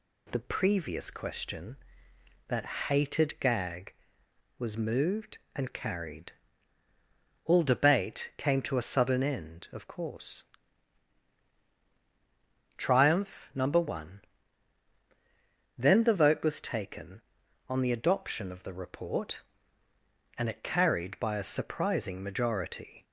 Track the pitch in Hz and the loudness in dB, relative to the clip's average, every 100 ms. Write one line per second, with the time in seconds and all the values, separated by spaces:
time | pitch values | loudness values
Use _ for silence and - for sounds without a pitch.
0 | _ _ - 120 - - 190 202 156 80 | _ _ -6 -6 -4 0 2 2 -2 -4
1 | - - 95 - - 82 92 135 - - | -6 -6 -8 -6 -8 -8 -10 -12 -18 -20
2 | - - - _ - 117 - - - 143 | -20 -20 -20 _ -4 -4 -4 -6 0 2
3 | 147 - 151 - 131 113 90 85 95 _ | 2 2 0 2 2 2 -2 -6 -14 _
4 | _ _ _ _ _ _ 117 104 110 120 | _ _ _ _ _ _ -6 -2 0 2
5 | 160 214 208 - _ - 131 - 117 87 | 0 -2 -6 -18 _ -6 -6 -4 -6 -4
6 | 82 78 85 _ _ _ _ _ _ _ | -6 -10 -16 _ _ _ _ _ _ _
7 | _ _ _ _ - 175 139 120 143 127 | _ _ _ _ 4 4 6 6 6 4
8 | 95 - - - 151 135 - 131 - - | 2 -6 -10 -4 0 0 2 -2 0 2
9 | 123 127 139 123 80 82 - 117 - - | 2 2 0 -2 -6 -12 -12 -12 -12 -8
10 | 160 98 - - - _ _ _ _ _ | -8 -8 -10 -10 -12 _ _ _ _ _
11 | _ _ _ _ _ _ _ _ _ _ | _ _ _ _ _ _ _ _ _ _
12 | _ _ _ _ _ _ _ - - 127 | _ _ _ _ _ _ _ -8 2 6
13 | 143 175 202 - - 135 135 170 165 82 | 6 4 0 -10 -10 -2 2 2 0 -6
14 | 80 98 _ _ _ _ _ _ _ _ | -8 -16 _ _ _ _ _ _ _ _
15 | _ _ _ _ _ _ _ - 135 208 | _ _ _ _ _ _ _ 2 6 6
16 | 226 190 151 156 160 - - 113 98 - | 4 6 4 4 0 -2 -4 -6 -6 -12
17 | 80 95 _ _ _ _ - 131 127 120 | -14 -16 _ _ _ _ -4 0 0 2
18 | 165 196 - - 95 90 101 90 87 - | 2 2 -2 -6 -6 -6 -8 -8 -8 -8
19 | 87 139 208 - _ _ _ _ _ _ | -4 -2 -4 -10 _ _ _ _ _ _
20 | _ _ _ - 120 - - 175 180 92 | _ _ _ -6 -4 -4 -4 0 2 2
21 | 90 - 113 107 - - - - 185 170 | -4 -4 -2 -2 -2 -4 -4 -2 0 0
22 | 98 90 98 98 120 104 82 - - - | -2 -4 -6 -2 0 0 -4 -8 -12 -18
23 | _ | _